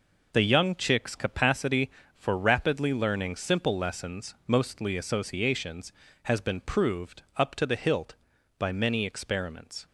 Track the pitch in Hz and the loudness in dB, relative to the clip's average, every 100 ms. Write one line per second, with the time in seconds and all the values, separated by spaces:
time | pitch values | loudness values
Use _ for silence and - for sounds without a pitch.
0 | _ _ _ 113 104 139 185 180 - 123 | _ _ _ 2 6 4 4 -2 2 2
1 | - - - - 127 139 139 131 131 - | 0 -6 -6 2 2 2 0 0 -2 -8
2 | _ _ - 95 101 127 160 139 143 127 | _ _ -2 2 4 4 2 0 -2 0
3 | 110 101 92 90 - 180 - 95 90 - | 0 0 -2 -6 -2 0 2 0 -2 -4
4 | 87 90 - - - 120 127 - 104 92 | -8 -10 -12 -16 2 2 2 -4 -4 -4
5 | - 110 - 92 120 127 87 82 - _ | -2 -4 -4 -2 -2 -2 -6 -10 -14 _
6 | - _ - 113 - 92 - - 156 90 | -20 _ -2 0 0 -4 -2 0 0 -2
7 | 87 - _ - 139 - 139 120 160 117 | -8 -16 _ -2 -2 -2 -2 0 0 -2
8 | 80 - _ _ _ _ 95 92 113 113 | -4 -20 _ _ _ _ -4 0 0 0
9 | 98 - - 98 90 78 - - - | -4 -8 -4 -4 -4 -10 -16 -18 -16